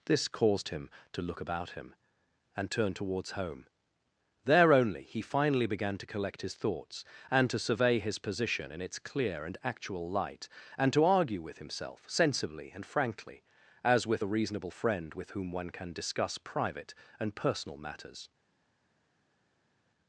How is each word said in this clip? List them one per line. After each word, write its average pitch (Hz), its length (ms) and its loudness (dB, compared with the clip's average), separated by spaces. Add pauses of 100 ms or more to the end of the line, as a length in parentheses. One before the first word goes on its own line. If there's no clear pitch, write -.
This - 220 2
caused 101 420 2
him 71 200 -8 (240)
to - 80 -4
look 87 200 -4
about 85 300 -4
him, 64 220 -12 (640)
and 101 140 -4
turn 104 220 0
towards 95 380 -4
home. 78 340 -6 (800)
There 160 280 8
only, 107 300 4
he - 180 -6
finally 135 460 2
began 101 320 0
to - 80 -12
collect 98 340 -4
his 95 140 -6
thoughts, - 500 -4 (240)
and 131 220 6
to 117 80 0
survey 120 400 4
his 104 180 -4
position 98 540 -2
in 80 100 -8
its 92 160 -6
clear 92 480 -2
and 90 180 -6
actual 98 460 -4
light, 87 400 -2 (280)
and 135 160 4
to 147 100 6
argue 160 380 2
with 78 180 -10
himself, 71 480 -10
sensibly 78 640 0
and 90 140 -12
frankly, 113 580 -4 (400)
as 120 240 4
with 110 160 2
a 104 60 0
reasonable 101 440 -2
friend 87 440 0
with 87 160 -8
whom 92 200 -4
one 87 200 -4
can 90 220 -10
discuss - 460 -4
private 90 560 -4 (240)
and 107 160 -4
personal 101 420 -4
matters. 73 520 -14 (1800)